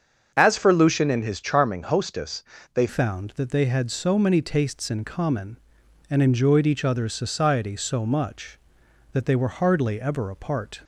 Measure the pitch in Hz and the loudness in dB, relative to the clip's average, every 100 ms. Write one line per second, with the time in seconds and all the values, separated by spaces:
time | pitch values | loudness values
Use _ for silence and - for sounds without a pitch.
0 | _ _ _ - 190 214 202 175 160 - | _ _ _ 4 4 6 4 6 4 4
1 | 147 120 113 95 - 143 131 92 82 175 | 0 0 -2 -6 0 2 2 -2 -2 -2
2 | - - 71 - _ - - - 123 - | -2 -8 -8 -12 _ -20 -6 -2 0 0
3 | 120 95 104 - 131 143 135 131 120 - | -2 -2 -8 -8 -4 0 0 0 -4 -4
4 | 180 202 196 175 - 151 143 - - 110 | 0 2 2 2 2 -2 -2 -6 -6 -6
5 | 107 - 170 117 95 113 _ _ _ _ | -6 -4 -2 -2 -4 -16 _ _ _ _
6 | _ 143 135 120 135 147 151 143 135 123 | _ 2 4 4 4 4 4 0 -2 -2
7 | 110 - 113 - 156 131 104 101 - 127 | -4 -6 -8 0 0 0 -2 -8 -4 -2
8 | 110 147 110 - - - _ _ _ _ | 0 -2 -2 -8 -20 -20 _ _ _ _
9 | _ 135 123 127 127 - 180 180 117 107 | _ -4 0 0 0 0 0 2 0 -2
10 | 131 143 98 98 - 135 101 - | -4 -4 -6 -8 -6 -6 -6 -16